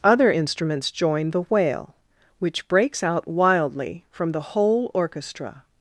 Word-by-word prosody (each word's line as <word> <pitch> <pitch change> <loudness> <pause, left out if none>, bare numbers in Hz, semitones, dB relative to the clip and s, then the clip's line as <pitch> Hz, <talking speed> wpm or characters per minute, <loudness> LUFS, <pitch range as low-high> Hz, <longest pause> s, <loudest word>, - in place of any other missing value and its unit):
Other 235 +5 +7
instruments 155 -2 -1
join 155 -1 -1
the 180 - 0
wail, 205 +3 -1 0.4
which 175 -4 -4
breaks 195 +9 +2
out 165 -2 -1
wildly 170 -3 +1
from 170 -2 -3
the 155 -1 -4
whole 215 +7 +1
orchestra. 165 -5 -5
175 Hz, 135 wpm, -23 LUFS, 155-195 Hz, 0.4 s, Other